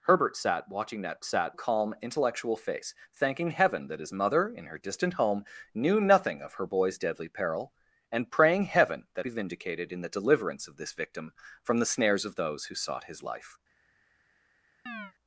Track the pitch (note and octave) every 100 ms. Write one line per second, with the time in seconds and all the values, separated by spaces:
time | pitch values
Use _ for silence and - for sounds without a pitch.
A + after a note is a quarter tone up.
0 | - F3 B2+ - G#2 E2 - G2 A2 A2
1 | F2+ D2+ - G2+ E2 - - A2 G#2+ G#2
2 | A#2+ D#3 B2+ - A#2+ A2 - D2 - -
3 | - - C3+ C3+ E3+ D3+ F#3+ E2+ C#2 D#2
4 | D#2 F#2+ G2+ D3+ G#3 B3 E2+ D#2+ G2 -
5 | F3+ F3 A2 G2+ - - - G#2+ C#3+ G#3+
6 | G3 F#3+ C#3 D2 D2 - F#2 F#2+ F#2+ F2+
7 | E2+ D#2+ E2 - F2+ E2 C3 _ _ _
8 | _ A#2 A#2+ - D#3 F#3+ F#3 F3 D3+ D#2
9 | - - B2 A2+ F#2+ F2 F#2 E2 F2 F2+
10 | E2+ G2+ G#2+ C#3+ F#2 C#2+ - C#2+ D2+ -
11 | D#2+ E2+ D#2+ - - - - A#2 A2+ -
12 | A2 G2+ G#2 F2+ D#2+ D2 - - - C2
13 | - D#2 C2+ A1+ - - _ _ _ _
14 | _ _ _ _ _ _ _ _ A#3+ A3
15 | G3+ _